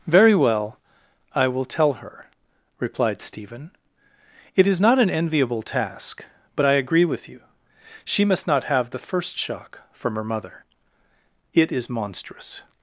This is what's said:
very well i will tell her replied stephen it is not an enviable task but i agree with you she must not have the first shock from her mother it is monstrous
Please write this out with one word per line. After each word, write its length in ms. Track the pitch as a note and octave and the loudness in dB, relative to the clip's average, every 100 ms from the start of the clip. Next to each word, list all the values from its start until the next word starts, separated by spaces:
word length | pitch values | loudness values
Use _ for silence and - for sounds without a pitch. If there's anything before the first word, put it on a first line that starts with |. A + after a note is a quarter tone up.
| - | 4
very 260 | E3+ A3 | 6 6
well 460 | G3+ B2+ G#2+ G#2+ - _ _ _ _ _ | 6 4 2 -4 -10 _ _ _ _ _
i 120 | C#3+ C3 | 0 0
will 180 | B2+ | 0
tell 280 | B2+ - D3+ | -6 0 0
her 380 | A#2+ A2 - - _ _ _ _ _ | 0 -12 -18 -20 _ _ _ _ _
replied 420 | A#2 - A#2 G#2 | -8 -2 -2 -2
stephen 500 | - - G2+ A#2+ D#3 _ _ _ _ _ _ - - | -6 -8 -14 -14 -16 _ _ _ _ _ _ -20 -4
it 100 | - | 2
is 160 | F#3 F3 | 2 4
not 180 | G#3 C4 | 4 4
an 100 | G#3 | 2
enviable 520 | D#3+ E3 D3+ B2 A#2 | 0 0 0 0 -2
task 640 | - C3+ G#2 - - - - _ _ | -4 -4 -4 -6 -10 -10 -16 _ _
but 100 | - | 0
i 100 | C#3 | 2
agree 320 | C#3 B2+ D#3+ | 2 2 0
with 220 | F3 B2+ - | 2 -2 -8
you 140 | B2+ _ _ _ _ - - | -20 _ _ _ _ -20 -18
she 200 | - - | -4 0
must 220 | G3+ F3+ - | 2 0 0
not 180 | C#3+ | -2
have 260 | - C#3 A#2+ | 0 -2 -2
the 140 | B2 | -8
first 320 | - F3+ - - | -6 -4 -4 -6
shock 440 | - G2 - - _ | -8 -8 -12 -20 _
from 240 | _ A#2+ | _ -4
her 80 | A2 | -4
mother 420 | A2 A2 F#2+ - _ _ _ _ _ _ _ _ _ | -4 -6 -6 -18 _ _ _ _ _ _ _ _ _
it 180 | E3+ D#3+ | 0 2
is 180 | C3+ A#2 | -2 -4
monstrous 760 | A#2+ G2+ F#2+ - - - - - _ | -4 -4 -6 -8 -14 -14 -14 -18 _